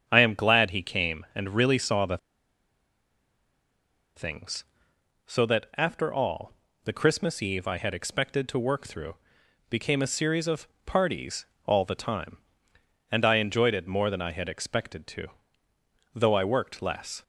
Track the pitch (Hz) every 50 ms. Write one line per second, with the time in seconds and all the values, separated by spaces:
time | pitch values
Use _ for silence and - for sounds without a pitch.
0 | _ _ 113 120 120 113 104 - 107 104 113 117 113 92 87 98 85 - - 95
1 | 87 85 80 80 87 - _ 98 101 98 98 113 123 131 135 123 - - 110 101
2 | 98 87 90 85 _ _ _ _ _ _ _ _ _ _ _ _ _ _ _ _
3 | _ _ _ _ _ _ _ _ _ _ _ _ _ _ _ _ _ _ _ _
4 | _ _ _ - - 82 76 73 - - - - - _ _ _ _ _ _ _
5 | _ _ _ _ _ - - - 120 110 117 110 - _ - - 156 170 - -
6 | 160 151 - 139 127 95 80 - - - - _ _ _ _ _ _ 113 104 -
7 | - 156 156 - - 170 - - 110 98 95 92 90 95 92 90 - 101 90 87
8 | - - - - 135 - - 139 135 123 - 131 117 127 139 147 - - - 82
9 | 78 80 85 _ _ _ _ _ _ _ _ _ _ _ 117 113 - - 147 139
10 | 135 - - - 156 156 160 170 156 170 160 143 - _ _ _ _ - - 185
11 | 190 170 107 69 64 - - - - _ _ _ _ - 104 101 92 - 92 -
12 | - - 113 92 76 - - - _ _ _ _ _ _ _ _ _ _ _ _
13 | _ _ 107 110 113 113 113 110 107 104 101 117 117 120 107 95 82 95 95 101
14 | 104 104 98 92 87 87 82 95 87 87 82 - - - - 117 - - - 90
15 | 78 - - - 82 - - _ _ _ _ _ _ _ _ _ _ _ _ _
16 | _ _ _ 113 117 110 104 98 95 98 123 127 101 - - - 95 90 73 -
17 | - - - - -